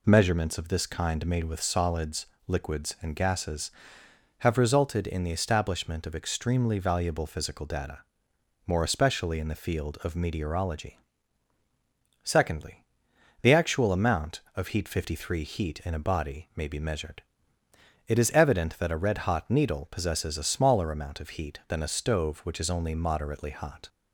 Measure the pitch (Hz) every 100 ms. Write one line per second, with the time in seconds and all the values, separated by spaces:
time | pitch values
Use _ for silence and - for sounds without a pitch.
0 | - 107 92 85 80 - 80 90 - -
1 | 85 80 82 87 82 80 - - 87 85
2 | 80 78 - _ - 90 - 76 76 -
3 | 82 76 92 92 - 76 - - - -
4 | - _ _ _ 120 113 120 143 139 110
5 | - 92 87 85 - 110 98 87 - 80
6 | 80 78 - - 120 127 117 104 92 87
7 | 87 80 76 - - - 73 73 69 71
8 | _ _ _ _ _ _ - 85 80 -
9 | 135 - 87 80 78 78 - 80 73 -
10 | 85 82 87 78 73 85 95 76 - _
11 | _ _ _ _ _ _ _ _ _ _
12 | _ _ - 160 - 78 - - _ _
13 | _ _ _ _ 117 156 170 - 113 92
14 | 117 95 80 - _ - 90 107 - 95
15 | - 82 - 87 76 - 92 - - 80
16 | 76 90 73 69 - - 73 76 78 73
17 | 73 - _ _ _ _ _ _ - _
18 | - 113 117 151 156 95 82 - 85 80
19 | 101 107 - 82 - 127 143 71 76 -
20 | 87 80 80 76 - - 135 113 80 76
21 | 71 71 76 - 76 - _ 82 78 -
22 | 123 104 78 - - 82 85 87 82 80
23 | 85 78 73 73 73 - 76 - - _
24 | _